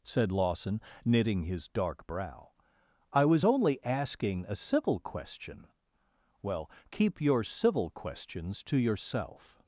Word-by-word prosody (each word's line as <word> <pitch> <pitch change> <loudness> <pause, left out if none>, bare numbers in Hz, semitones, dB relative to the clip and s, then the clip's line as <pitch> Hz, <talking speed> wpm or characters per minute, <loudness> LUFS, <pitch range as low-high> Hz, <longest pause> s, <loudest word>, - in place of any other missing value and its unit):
said 115 -6 +1
Lawson, 95 +2 0 0.2
knitting 115 -6 +3
his 90 +1 -6
dark - - -3
brow. - - -8 0.6
"I 140 0 +6
was 165 +4 +6
only 220 - +4
asking 120 -8 -2
a 105 - -4
civil 290 - +1
question." - - -11 0.7
"Well, - - -4 0.2
keep 210 -4 +1
your 140 -6 +4
civil 225 - +1
questions 90 +5 -9
to 145 - 0
yourself." 115 -6 -2
115 Hz, 125 wpm, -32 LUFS, 95-145 Hz, 0.7 s, I